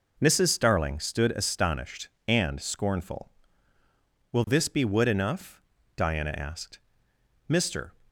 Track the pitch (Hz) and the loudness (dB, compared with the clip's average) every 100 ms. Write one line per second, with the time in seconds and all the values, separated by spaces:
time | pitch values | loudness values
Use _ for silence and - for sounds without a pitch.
0 | _ _ 143 - 180 - 117 95 73 73 | _ _ 2 4 2 2 2 2 0 -4
1 | - - 117 - - - 90 69 64 - | -6 0 0 0 -6 0 0 0 -8 -14
2 | - _ - 117 82 71 - - 101 95 | -18 _ 0 2 2 -4 -8 -4 -2 -2
3 | - - - _ _ _ _ _ _ _ | -6 -12 -12 _ _ _ _ _ _ _
4 | _ _ _ 120 110 143 151 147 117 101 | _ _ _ 0 2 2 2 0 2 4
5 | 120 98 98 185 - - _ _ _ - | 4 4 0 -2 -10 -20 _ _ _ -2
6 | 82 78 73 73 73 82 - - _ _ | 0 0 -4 -6 -8 -10 -14 -18 _ _
7 | _ _ _ _ - 170 175 - - _ | _ _ _ _ -2 0 0 -6 -10 _
8 | _ | _